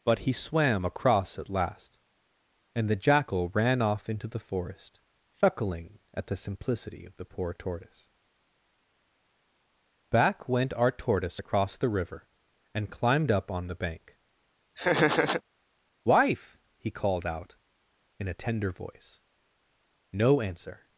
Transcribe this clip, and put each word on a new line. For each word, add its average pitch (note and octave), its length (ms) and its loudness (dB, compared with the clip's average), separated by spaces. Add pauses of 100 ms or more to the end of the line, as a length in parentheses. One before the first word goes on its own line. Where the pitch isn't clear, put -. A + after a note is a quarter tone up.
But A2+ 160 2
he C3 140 0
swam C3 500 0
across F#2+ 540 2
at - 120 -8
last; - 500 -4 (720)
and A2 160 -2
the G#2+ 60 4
Jackal G2+ 540 2
ran A#2+ 340 2
off G#2 260 0
into A2 180 -6
the A2 120 -8
forest, - 600 -8 (400)
chuckling F#2 600 0 (140)
at - 140 -6
the G2+ 80 -4
simplicity G2 720 -6
of F2+ 120 -20
the F#2 80 -10
poor F2 280 -6
Tortoise. - 560 -10 (2000)
Back - 400 2
went B2+ 240 0
our B2 180 2
Tortoise F2+ 480 -2
across G#2 380 -2
the C3 140 -2
river, F#2 400 -4 (440)
and G#2 180 -4
climbed C3 400 0
up G2 200 2
on F2+ 160 -4
the F2 80 -6
bank. - 420 -8 (1900)
"Wife!" D#3 540 2 (180)
he A2 140 -6
called F2+ 360 -2
out, E2 300 -8 (640)
in G2 100 -4
a F2+ 60 -6
tender G#2 360 -4
voice. - 500 -16 (920)
No B2 280 4
answer. F#2+ 440 -8 (120)